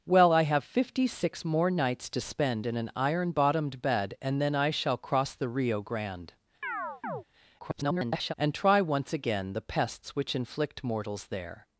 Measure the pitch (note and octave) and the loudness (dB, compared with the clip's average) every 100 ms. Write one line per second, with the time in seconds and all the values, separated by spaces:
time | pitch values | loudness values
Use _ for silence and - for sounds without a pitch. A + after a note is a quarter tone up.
0 | - F#3 F3 D#3+ D#3 D3 - A#3+ C4 - | 6 8 8 8 4 2 2 -2 0 0
1 | B3+ - E3+ - E3 D#3 F3+ F3+ C3 B2 | -2 0 -4 -2 0 2 2 2 0 -2
2 | - B2+ - - C#3 A2 A#2 A#2 A2+ - | -4 -6 -6 -2 0 0 -2 -2 -4 -2
3 | C#3 E3+ F3 D3+ C#3+ D#3 D3 C3 C#3 A2+ | 0 0 0 2 2 2 -2 -2 0 0
4 | G2 - C3+ C#3 D3 C#3+ C#3+ D3+ D3 B2 | 0 -4 -2 0 0 2 0 0 -2 -2
5 | - C3+ C3+ - B2+ B2+ B2 G#2 G#2 A2+ | 0 0 0 -4 -4 0 0 -2 -2 -6
6 | G#2+ F2+ F2 _ _ _ - - D#4+ C4+ | -4 -8 -12 _ _ _ -8 -6 -6 -8
7 | C4+ A#3 - _ _ _ - - C#3+ F3 | -8 -8 -12 _ _ _ -12 -4 -2 -2
8 | A#2+ D3 - D#3+ D3 - G3 G3+ E3+ C#3 | -2 -4 -4 -2 -2 2 4 4 4 0
9 | C3+ D3+ B2+ G2+ F#2+ G2 - E3 A#2+ - | -2 -2 0 -2 -2 -6 -4 -2 -2 -4
10 | - - C#3 C3 A#2+ - D3+ - B2+ A2 | -6 -4 -2 -4 -4 -4 -4 -4 -4 -2
11 | G#2+ G2+ - G2+ F2 F2+ _ | -4 -6 -6 -8 -8 -14 _